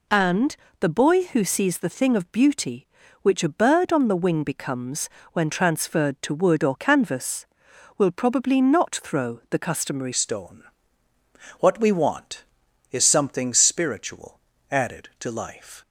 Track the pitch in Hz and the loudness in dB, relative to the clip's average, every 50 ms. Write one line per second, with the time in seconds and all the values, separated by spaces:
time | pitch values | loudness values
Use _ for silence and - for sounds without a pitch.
0 | _ _ 208 202 190 180 175 196 254 302 - _ _ _ _ _ - 170 151 - | _ _ 2 2 4 2 2 2 0 -2 -2 _ _ _ _ _ -2 -2 2 4
1 | 254 311 359 370 359 - - 247 190 - - - 196 185 170 - - 170 - - | 4 4 4 2 0 0 -2 0 0 0 0 0 0 -2 -2 -4 -6 -8 -2 0
2 | 262 262 240 208 175 _ - 208 269 294 277 - - 139 120 123 _ _ _ _ | 0 2 2 0 -2 _ 0 2 2 2 2 0 -6 -8 -8 -10 _ _ _ _
3 | - - _ _ _ 202 180 - - 156 147 - 208 254 302 349 359 - 339 302 | -20 -20 _ _ _ 0 2 2 -2 -4 0 2 4 4 4 4 2 2 2 2
4 | 262 220 190 170 170 190 165 156 143 - 139 - - - 131 123 123 127 143 - | 2 2 2 2 2 0 0 0 0 -4 -6 -8 -6 -6 -6 -6 -6 -8 -8 -8
5 | - - _ - - - _ 175 160 156 - - 185 175 160 - - - - 165 | -10 -10 _ -20 -20 -8 _ -2 -2 -2 0 0 0 0 0 -2 -6 -4 -2 0
6 | 151 143 131 _ - - 151 147 190 180 160 151 165 143 135 _ - - 294 285 | 0 0 -2 _ -8 -8 -4 0 2 2 2 2 2 0 -2 _ 2 2 4 2
7 | 233 - 135 123 - - - - - _ _ _ _ _ - - - - _ - | 2 0 -4 -6 -6 -8 -10 -10 -12 _ _ _ _ _ -20 -20 -20 -20 _ 0
8 | 208 180 175 - - 247 240 277 247 254 269 269 262 262 285 349 - - - - | 0 0 0 0 -2 0 0 0 0 0 2 2 4 4 4 4 2 0 -4 -12
9 | - - - 143 123 120 117 - _ _ - 156 - 175 151 - - - 151 135 | -8 -4 -4 -2 -2 -4 -8 -12 _ _ -6 -4 -4 -4 -4 -4 -4 -6 -4 -6
10 | 131 127 120 - - - 117 101 92 - 92 - - - _ _ _ _ _ _ | -6 -6 -4 -6 -4 -4 -6 -8 -8 -14 -20 -20 -20 -20 _ _ _ _ _ _
11 | _ _ _ _ _ _ _ _ - - - _ - 185 185 214 226 214 202 170 | _ _ _ _ _ _ _ _ -20 -20 -6 _ 2 2 2 4 0 2 2 2
12 | 147 117 80 69 _ _ - - _ _ _ _ _ _ _ _ _ _ - 127 | 0 -2 -2 -6 _ _ -18 -18 _ _ _ _ _ _ _ _ _ _ -4 0
13 | - - - 156 143 127 - 135 127 127 117 - - - - - 175 147 110 92 | 2 2 2 2 0 0 -4 -6 -6 -2 0 2 2 2 0 -2 -4 -4 -6 -8
14 | - - - 85 - - _ _ _ _ _ _ _ _ 143 139 123 104 - 80 | -10 -14 -14 -14 -20 -20 _ _ _ _ _ _ _ _ -2 -2 -2 -2 -8 -16
15 | - - _ _ - 127 113 113 98 87 - - - - - - _ _ | -20 -20 _ _ -10 -8 -8 -8 -10 -10 -12 -20 -20 -20 -20 -20 _ _